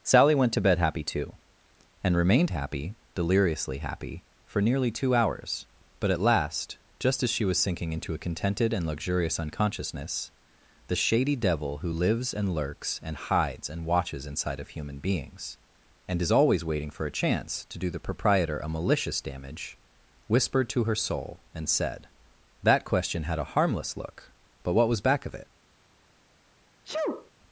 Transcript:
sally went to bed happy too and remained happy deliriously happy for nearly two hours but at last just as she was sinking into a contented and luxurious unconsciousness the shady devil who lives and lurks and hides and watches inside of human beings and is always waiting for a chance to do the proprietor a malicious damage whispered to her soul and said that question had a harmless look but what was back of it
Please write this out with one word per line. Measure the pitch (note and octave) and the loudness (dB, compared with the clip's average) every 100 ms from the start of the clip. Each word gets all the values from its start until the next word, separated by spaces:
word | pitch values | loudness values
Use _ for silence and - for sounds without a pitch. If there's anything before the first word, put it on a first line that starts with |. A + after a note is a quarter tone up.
sally | - B2+ C#3+ | 6 8 8
went | D3 B2 | 6 4
to | A#2 | 4
bed | F#2+ E2+ | 4 4
happy | E2 D#2+ | 2 0
too | D2+ D#2 C#2 - _ _ _ _ _ _ | -4 -4 -6 -10 _ _ _ _ _ _
and | F#2+ F2 | 2 4
remained | F2 A#2+ F3 | 6 4 2
happy | F2 C#2 C#2+ D#2 A2 _ | -2 -4 -4 -6 -10 _
deliriously | - E2+ F#2+ F#2 D#2 - C#2 | -4 2 4 4 0 -4 -4
happy | C#2+ C#2 C#2 F2+ _ _ | -6 -6 -8 -10 _ _
for | _ G#2 | _ 0
nearly | G#2 C3+ B2+ | 2 2 0
two | - C3 | -2 2
hours | B2 G#2 A#1+ - - - _ _ _ | 2 2 0 -8 -10 -12 _ _ _
but | G2 | 0
at | E2+ | 2
last | G#2+ A2 D2+ - - - _ _ | 4 4 2 -6 -10 -14 _ _
just | - - | -2 0
as | A#2+ | -2
she | - | 0
was | G2 F2+ | 0 0
sinking | G2 F2 E2 | 0 -2 -4
into | D#2+ - | -4 -4
a | D#2+ | -6
contented | F2+ E2 G2 G2 A2+ | -4 -2 -2 0 0
and | A2 D#2+ | 0 -2
luxurious | C#2+ - F2+ E2 - | -2 0 0 0 -2
unconsciousness | D#2 - G#2 - - C#2+ C#2+ - - _ _ _ _ _ - | -6 0 -2 -2 -8 -8 -8 -8 -10 _ _ _ _ _ -6
the | |
shady | F2+ - A2+ C3 | -2 2 2 2
devil | C3+ G#2 D#2+ C#2+ D2 | 2 2 2 -2 -2
who | E2+ | -2
lives | D#2+ F2+ A#2 B2+ | 2 2 2 -2
and | - G2+ | -2 0
lurks | D#2+ C#2+ D2+ - - | 0 -2 -4 -8 -8
and | E2 D2+ | -8 -8
hides | - F2+ D2+ C2 - | 0 2 2 -4 -8
and | E2 D#2+ | -6 2
watches | F2 E2+ C#2+ D2 | 2 2 -6 -6
inside | C#2+ - C#2 | -6 -4 -6
of | C#2+ | -8
human | D2+ D2 C#2 | -8 -8 -4
beings | F2+ F2+ C2 F#2 - - _ _ _ _ - | -2 -2 -4 -12 -14 -14 _ _ _ _ -4
and | F2 | -2
is | E2+ | 2
always | A#2 D3 F#2 | 4 4 2
waiting | D#2+ D2+ D2 | 0 -2 -4
for | - D#2 | -6 -6
a | |
chance | - E3 F#2+ - - - | -2 0 -2 -4 -10 -10
to | F2 | -4
do | F2+ | -4
the | E2 | -4
proprietor | - F#2 G#2+ G2 D#2+ D2+ | -6 0 4 4 2 -2
a | D#2 | -4
malicious | D#2+ F2+ D3 - - | -2 0 0 0 -6
damage | D2+ C2+ C2+ D2 - - _ _ _ _ - | -8 -10 -12 -12 -12 -16 _ _ _ _ 2
whispered | A#2 - C#3 B2 | 2 4 0 2
to | B2+ A2+ | 0 0
her | G#2+ | 0
soul | - D2 - - _ | -2 -4 -4 -12 _
and | D#2+ D#2+ | -6 -2
said | - C#2+ A1 - _ - _ _ _ | 0 -2 -4 -14 _ -20 _ _ _
that | G#2 C3+ - | 2 2 4
question | G2 - F2 | 0 0 -4
had | D2+ D#2 | -2 -2
a | D2 | 0
harmless | D3 E3+ G2 - - | 0 2 0 -4 -8
look | - - - _ _ _ | -10 -12 -20 _ _ _
but | - | 0
what | F#2 A#2 | 2 4
was | A2+ | 2
back | B2+ C#3+ D#2 | 2 0 -2
of | - | -12
it | - _ _ _ _ _ _ _ _ _ _ _ _ _ - D#5 D5+ - - _ _ | -16 _ _ _ _ _ _ _ _ _ _ _ _ _ -6 -2 -2 -4 -12 _ _